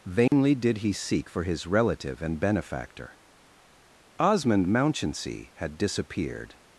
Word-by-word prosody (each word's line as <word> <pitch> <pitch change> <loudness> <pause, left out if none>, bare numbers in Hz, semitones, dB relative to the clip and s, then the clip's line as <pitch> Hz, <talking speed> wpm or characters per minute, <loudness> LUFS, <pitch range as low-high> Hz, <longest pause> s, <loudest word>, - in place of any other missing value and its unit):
Vainly 135 +9 +5
did 120 -3 +1
he 105 -1 0
seek 90 - -2
for - - -4
his - - -4
relative 105 -1 0
and 80 -1 -4
benefactor. 95 -11 -3 1.0
Osmond 145 - +4
Mounchensey 125 - -1
had 75 -2 -8
disappeared. 100 0 -4
105 Hz, 115 wpm, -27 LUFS, 85-125 Hz, 1.0 s, Vainly